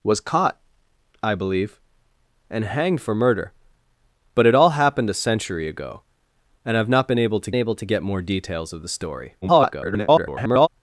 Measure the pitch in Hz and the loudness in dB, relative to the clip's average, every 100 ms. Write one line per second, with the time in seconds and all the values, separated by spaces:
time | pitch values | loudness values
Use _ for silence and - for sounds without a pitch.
0 | - - - 160 180 - _ _ _ _ | 0 -2 0 0 0 -2 _ _ _ _
1 | _ _ 110 98 95 95 104 _ _ _ | _ _ -4 -2 -2 -2 -4 _ _ _
2 | _ _ _ _ _ 113 107 131 175 170 | _ _ _ _ _ -8 -4 -2 -2 -2
3 | - 107 123 101 - _ _ _ _ _ | -2 0 2 2 -4 _ _ _ _ _
4 | _ _ _ 120 117 127 170 147 143 135 | _ _ _ 4 6 6 4 4 0 2
5 | 110 95 123 113 - 87 80 - 67 - | -4 -2 -2 -2 -2 -6 -6 -8 -12 -14
6 | _ _ _ _ _ _ 117 113 110 131 | _ _ _ _ _ _ -2 -2 2 2
7 | 131 120 117 107 - 123 117 107 98 107 | 2 0 2 -2 -2 -2 -2 -4 -2 -2
8 | 90 95 87 95 - 85 82 82 82 - | -2 -4 -4 -4 -4 -8 -8 -12 -10 -8
9 | 85 67 65 _ - 170 131 71 65 101 | -8 -10 -14 _ 4 4 4 -2 -6 -4
10 | 104 156 78 69 120 123 160 _ | 2 2 2 -6 0 2 2 _